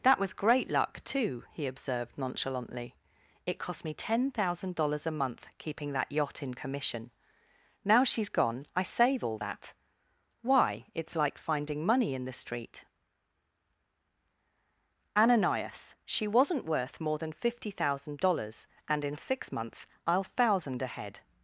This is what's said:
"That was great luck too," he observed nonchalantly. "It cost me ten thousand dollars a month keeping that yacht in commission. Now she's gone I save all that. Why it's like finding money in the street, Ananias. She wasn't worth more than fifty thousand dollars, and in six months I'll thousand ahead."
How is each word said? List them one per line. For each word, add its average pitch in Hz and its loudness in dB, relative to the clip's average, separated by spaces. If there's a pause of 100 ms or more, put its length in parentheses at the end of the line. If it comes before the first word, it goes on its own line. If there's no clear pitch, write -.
"That 262 6
was 190 0
great 240 2
luck - 0
too," 190 -2
he 147 -4
observed 127 -4
nonchalantly. 127 -4 (500)
"It 185 -2
cost - -6
me 156 -4
ten 247 0
thousand 185 -2
dollars 151 0
a 160 0
month 143 -2 (100)
keeping 147 -6
that 135 -2
yacht 147 0
in 127 -4
commission. 123 -4 (720)
Now 233 6
she's 226 0
gone 127 0
I 185 0
save 240 2
all 110 -2
that. - -6 (680)
Why 143 2
it's 165 -4
like 151 0
finding 151 -2
money 220 4
in 127 -2
the 127 -4
street, - -8 (2250)
Ananias. 196 2 (100)
She - -2
wasn't 262 2
worth 139 -2
more 156 0
than 160 -4
fifty 233 -4
thousand 147 -2
dollars, 135 0 (220)
and 151 2
in 143 -2
six - -4
months 117 -6 (180)
I'll 185 2
thousand 180 0
ahead." 107 -8 (220)